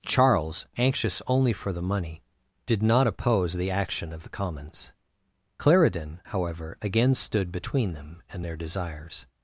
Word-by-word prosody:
Charles, 100 - +3
anxious 125 -5 +3
only 130 -2 +3
for 100 -1 -5
the 85 -2 -6
money, 90 -4 -4 0.4
did 115 -4 +1
not 120 +4 +5
oppose 100 -5 +1
the 90 +1 -2
action 95 -4 -2
of 80 0 -11
the - - -14
Commons. 80 -6 -7 0.6
Clarendon 95 - +3
however 85 -4 -5
again 115 +5 +3
stood 100 -7 +1
between 95 +3 -2
them 75 +2 -14
and 90 -3 -7
their 85 -1 -6
desires. 80 -1 -6
95 Hz, 145 wpm, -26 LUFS, 80-115 Hz, 0.6 s, not